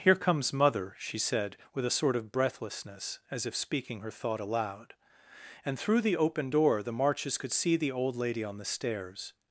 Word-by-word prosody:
"Here 185 0 +9
comes 175 -7 +2
mother," 135 -9 +3
she 110 - -6
said, 100 -2 0 0.2
with 135 -2 -1
a 125 - 0
sort 140 -5 +3
of 110 -3 -3
breathlessness, 110 -6 -3
as - - -3
if - - -5
speaking 125 -6 -2
her 110 +2 -8
thought 110 +1 -4
aloud, 105 0 -4 0.7
and 135 -2 -3
through 225 +3 +4
the 215 -6 +2
open 155 -3 +1
door 150 -5 +4
the 120 +2 -5
Marches 140 +2 +1
could 130 - -5
see 165 +9 +4
the 150 -4 0
old 130 0 -1
lady 120 -2 -2
on 100 -1 -7
the 105 - -11
stairs. 100 -6 -4
125 Hz, 195 wpm, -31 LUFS, 110-145 Hz, 0.7 s, Here